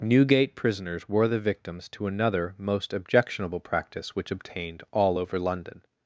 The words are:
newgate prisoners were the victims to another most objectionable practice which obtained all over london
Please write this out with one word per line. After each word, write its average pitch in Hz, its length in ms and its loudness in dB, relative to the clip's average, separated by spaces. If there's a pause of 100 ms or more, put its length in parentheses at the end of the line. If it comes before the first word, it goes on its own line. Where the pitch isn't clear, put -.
newgate 135 520 6
prisoners 95 520 -4
were 107 200 2
the 113 120 0
victims 95 480 -4
to - 200 -8
another 95 500 -2
most 101 340 -2
objectionable 95 680 0
practice - 560 -6
which - 160 -6
obtained 85 500 -10 (120)
all 95 260 2
over 90 220 -4
london 90 480 -6 (180)